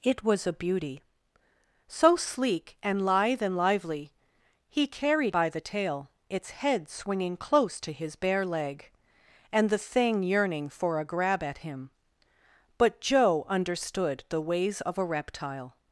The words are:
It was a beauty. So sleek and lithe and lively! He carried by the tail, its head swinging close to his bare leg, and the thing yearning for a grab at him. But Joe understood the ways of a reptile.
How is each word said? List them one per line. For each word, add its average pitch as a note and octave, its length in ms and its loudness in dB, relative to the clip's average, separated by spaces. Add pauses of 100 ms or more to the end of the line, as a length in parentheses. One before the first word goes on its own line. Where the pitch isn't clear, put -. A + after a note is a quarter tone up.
It B3+ 200 0
was G#3 240 2
a E3+ 60 0
beauty. D#3+ 480 -4 (840)
So E4+ 280 6
sleek - 680 -2
and G3 240 0
lithe G3+ 360 2
and F#3+ 140 0
lively! F3 560 0 (580)
He C#4+ 180 0
carried C#4+ 480 0
by E3+ 180 2
the D#3+ 120 -6
tail, D#3+ 500 -4 (180)
its - 220 -6
head B3 380 -2
swinging F#3 480 -4
close C#4 440 2
to D#3 120 -10
his D#3+ 220 -8
bare F#3+ 320 0
leg, D3 440 -4 (600)
and G#3+ 180 4
the G#3+ 80 4
thing A3+ 460 0
yearning F3+ 460 0
for E3 300 -2
a D#3 60 -4
grab F3+ 360 0
at C#3+ 180 -6
him. C3+ 320 -12 (840)
But A#3 220 4
Joe A3 480 4
understood F3+ 800 -2
the D#3+ 120 -2
ways F3+ 400 -2
of F3+ 160 -4
a F#3+ 80 0
reptile. C#3 720 -6 (140)